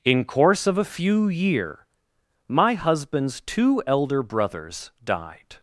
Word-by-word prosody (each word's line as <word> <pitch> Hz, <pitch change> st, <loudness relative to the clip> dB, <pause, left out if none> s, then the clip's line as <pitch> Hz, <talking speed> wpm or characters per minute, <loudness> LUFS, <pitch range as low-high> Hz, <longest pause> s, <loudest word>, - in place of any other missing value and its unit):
"In 125 Hz, -1 st, +3 dB
course 165 Hz, +10 st, +3 dB
of 195 Hz, 0 st, +1 dB
a -, -, +2 dB
few 205 Hz, +5 st, 0 dB
year, 185 Hz, -1 st, -2 dB, 0.6 s
my 230 Hz, -, +3 dB
husband's 150 Hz, -, -2 dB
two 255 Hz, +5 st, +1 dB
elder 135 Hz, 0 st, 0 dB
brothers 100 Hz, -7 st, -5 dB
died. -, -, -7 dB
155 Hz, 130 wpm, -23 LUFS, 130-195 Hz, 0.6 s, In